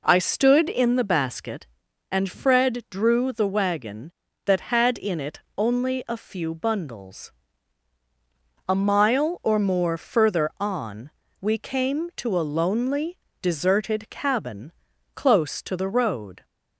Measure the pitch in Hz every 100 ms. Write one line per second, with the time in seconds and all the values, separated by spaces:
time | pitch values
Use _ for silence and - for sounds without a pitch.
0 | - 180 - - 269 285 320 - 240 247
1 | 202 165 127 - - 110 - _ _ _
2 | _ 190 190 - 269 254 262 240 - 190
3 | 226 240 262 233 202 202 190 165 117 104
4 | 151 _ _ _ - 190 - 233 247 240
5 | 202 165 139 - _ - 220 247 254 262
6 | - 233 - 185 160 160 226 214 151 110
7 | 95 - - _ _ _ _ _ _ _
8 | _ _ _ _ _ _ - 190 202 202
9 | 208 262 311 349 - 214 196 180 175 165
10 | - 233 220 170 151 _ 208 180 113 104
11 | 135 _ _ _ 202 220 - 262 254 285
12 | 339 - 240 185 156 151 175 220 254 285
13 | 320 - _ _ 185 151 180 196 - 214
14 | 214 - 277 247 131 101 139 _ _ _
15 | _ - 277 208 147 - - 175 190 226
16 | 233 127 101 90 _ _ _